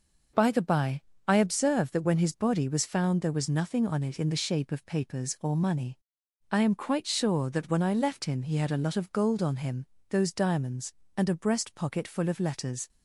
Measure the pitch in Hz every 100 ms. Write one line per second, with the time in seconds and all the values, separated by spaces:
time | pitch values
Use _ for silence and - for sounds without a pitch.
0 | _ _ _ - 226 247 170 160 135 139
1 | - - - 202 196 - 277 269 147 165
2 | 165 165 170 - 226 208 135 151 - 185
3 | 180 180 165 151 147 147 175 247 220 151
4 | 139 135 156 156 - 160 139 143 - 160
5 | 131 131 131 - 151 151 185 151 123 131
6 | _ _ _ _ _ 196 220 202 - 285
7 | - - 226 165 135 151 151 165 180 214
8 | 277 277 - 131 135 151 151 147 156 202
9 | 175 208 214 220 165 131 139 127 139 -
10 | _ 196 190 - 190 165 127 127 - -
11 | - - 190 170 214 226 - - 151 170
12 | 160 - 170 175 175 139 131 123 - _